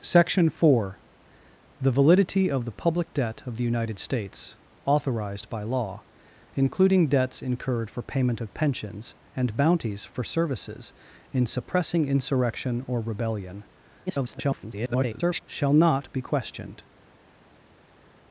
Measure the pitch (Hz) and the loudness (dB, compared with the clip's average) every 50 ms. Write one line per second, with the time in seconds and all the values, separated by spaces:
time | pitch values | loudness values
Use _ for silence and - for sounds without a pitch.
0 | - - - 170 165 - - 190 170 156 - - 170 156 135 117 101 95 95 - | -8 6 6 6 6 6 4 4 4 2 4 4 6 6 6 6 2 -2 -6 -10
1 | - - _ _ _ - - - - - - _ _ _ - _ 127 135 120 135 | -18 -20 _ _ _ -20 -20 -20 -20 -20 -20 _ _ _ -10 _ 0 2 4 6
2 | 139 147 180 185 196 - - 190 190 160 143 131 117 117 - - - 175 160 175 | 6 6 6 6 4 2 2 0 0 2 0 -2 -4 -4 -8 -2 -2 0 0 0
3 | 165 _ _ 147 123 110 110 - - 127 117 110 123 117 117 117 113 110 107 - | -4 _ _ -2 -2 -2 -4 -8 -8 -8 -4 -2 -2 0 0 0 -2 -4 -4 -8
4 | - - 143 120 101 95 - - - - - _ _ _ _ _ _ - 143 147 | -4 -4 -4 -4 -4 -6 -10 -12 -14 -14 -16 _ _ _ _ _ _ 0 0 2
5 | - 139 120 113 104 101 101 101 - - 123 107 104 110 127 131 113 95 98 113 | 2 -2 -2 -2 -4 -4 -6 -8 -8 -8 -6 -6 -4 -2 -2 -2 -2 -4 -6 -12
6 | - _ _ - - - - - - _ - 139 135 127 - - 185 190 190 185 | -16 _ _ -20 -20 -20 -20 -20 -20 _ 0 0 0 0 4 2 4 4 6 4
7 | 170 139 143 131 127 127 - - 135 131 123 120 - - 123 117 113 110 - 127 | 4 4 4 2 2 0 -4 -6 -4 -4 -4 -2 -2 -2 -2 -2 -2 -4 -6 -10
8 | - - - 135 127 123 120 107 117 107 _ - 156 147 127 - - 101 98 101 | -10 -4 -2 0 2 2 0 -2 -6 -10 _ 0 0 0 0 -2 -6 -8 -8 -10
9 | 110 - - _ _ - _ 131 127 117 107 120 139 160 180 165 - 110 101 98 | -12 -12 -14 _ _ -12 _ -2 -2 -2 0 2 2 4 2 2 0 -4 -6 -6
10 | - - _ - 117 - - 165 170 151 131 - - - 98 - 110 - - - | -10 -10 _ -8 -6 -4 -2 -2 -2 -2 -2 -6 -6 -10 -10 -10 -12 -14 -14 -16
11 | - - - - - _ - 127 123 117 - 123 - - - 180 175 - - 170 | -20 -20 -20 -20 -18 _ -2 0 0 0 -2 -6 -6 -2 -2 0 0 2 0 0
12 | 151 139 139 139 - - 143 127 123 117 - - - 127 120 120 - - 127 120 | 2 2 0 0 0 0 0 0 0 0 -2 -4 -4 -4 -4 -4 -4 -2 -4 -2
13 | 110 113 107 101 117 113 110 104 95 90 92 104 104 - _ _ _ - - - | -2 -4 -4 -2 -2 -2 -2 -4 -6 -8 -10 -12 -14 -16 _ _ _ -20 -20 -8
14 | - 190 - 139 127 123 - - - 143 139 - - 113 123 101 107 - 123 127 | -8 -4 -2 -2 -4 -4 -6 -4 -2 -2 -2 -2 -6 -10 -6 -6 -4 -2 0 0
15 | 135 120 107 - 170 175 165 - - - - - 143 139 143 151 170 165 139 135 | 0 -2 -2 -2 -2 -2 -2 -4 -8 -10 -6 -4 0 4 4 6 6 4 2 0
16 | - - - 135 127 - - 135 - - - - 98 92 110 - - _ _ _ | -2 -6 -8 -8 -4 -2 -2 -2 -2 -6 -12 -12 -12 -12 -14 -16 -20 _ _ _
17 | - _ _ _ _ _ _ _ - _ - _ _ _ - _ _ _ _ _ | -20 _ _ _ _ _ _ _ -20 _ -20 _ _ _ -20 _ _ _ _ _
18 | _ _ _ _ _ - | _ _ _ _ _ -20